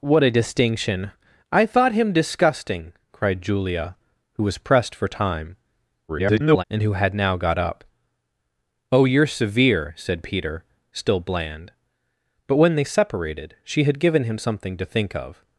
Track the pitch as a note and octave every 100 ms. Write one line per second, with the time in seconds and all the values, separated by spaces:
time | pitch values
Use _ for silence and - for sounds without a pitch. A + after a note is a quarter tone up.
0 | C#3+ D#3 C3+ A#2 A2 - A#2+ A2+ - F#2
1 | G2 _ _ _ _ F3 A3 B3 B3+ G#3+
2 | A3 E3 D#3 - E3 - - F2+ D#2+ _
3 | _ - G#2 F#2 G#2+ G2+ F#2 F2 D#2+ -
4 | _ _ _ - G2+ - - C3 G#2+ -
5 | G2 - G2+ E2 D#2 F2+ _ _ _ _
6 | - D2+ G2 G#2+ D3+ D3+ F#2 G#2+ G#2+ F#2+
7 | G2 G2+ G2 F#2 F2 E2 E2+ - - _
8 | _ _ _ _ _ _ _ _ _ C3
9 | C3+ C3 D3+ - A2 G#2+ C3 F#2 D2 -
10 | - F2 - F#2+ D#2+ E2 _ _ _ -
11 | - F#2+ F2 F2+ D#2+ D#2 F2+ _ _ _
12 | _ _ _ _ - C#3 E3+ D#3 C#3 -
13 | G#3 F#2+ D#2 D2+ D#2 _ - D3 C#3+ C#3
14 | E3+ D#3+ A2+ A2 A#2+ G#2+ F#2+ F#2 F#2 A2+
15 | G2+ D2+ C2 - _